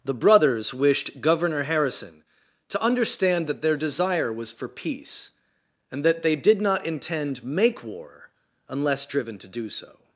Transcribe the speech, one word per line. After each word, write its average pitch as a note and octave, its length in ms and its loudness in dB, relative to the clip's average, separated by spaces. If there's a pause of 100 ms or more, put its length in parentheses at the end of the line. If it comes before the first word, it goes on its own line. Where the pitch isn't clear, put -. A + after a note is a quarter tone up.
The C3+ 100 -4
brothers C#3 600 6
wished C3+ 480 2
Governor D#3 420 0
Harrison B2+ 600 -2 (460)
to - 120 -4
understand F#3+ 680 0
that C#3 140 -4
their D#3 160 2
desire D#3 560 0
was A2+ 180 -6
for - 160 -8
peace, - 640 -8 (600)
and C#3 120 -6
that E3 200 2
they D#3+ 120 4
did F#3 260 4
not G3+ 240 0
intend D3+ 580 -4
make E3+ 400 -2
war D#2 480 -14 (380)
unless C#3 360 0
driven A2+ 320 -4
to G2+ 100 -16
do A2 220 -6
so. - 320 -14 (140)